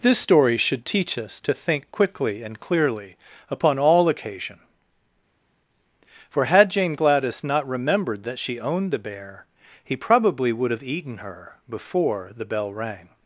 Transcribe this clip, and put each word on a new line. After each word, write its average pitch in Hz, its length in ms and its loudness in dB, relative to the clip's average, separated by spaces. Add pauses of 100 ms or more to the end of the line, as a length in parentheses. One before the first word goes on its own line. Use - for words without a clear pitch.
This 247 160 4
story 135 400 4
should 120 260 -2
teach - 360 -2
us 107 220 -8
to 143 120 -2
think 147 380 -2
quickly 123 500 -2
and 110 160 -10
clearly 117 600 -2 (320)
upon 139 280 2
all 170 300 6
occasion; 104 520 -4 (1700)
for 135 160 0
had 185 240 6
Jane 180 260 -2
Gladys 139 480 2
not 143 240 -2
remembered 127 560 -2
that 120 140 -8
she 120 220 -6
owned 170 320 -2
the 135 80 -2
bear 98 480 -14 (360)
he 131 140 -6
probably 151 560 2
would 120 160 -2
have 117 140 -4
eaten 135 360 -8
her 90 360 -14 (120)
before 107 680 -2
the 117 100 -8
bell 104 280 -4
rang. 104 360 -8 (160)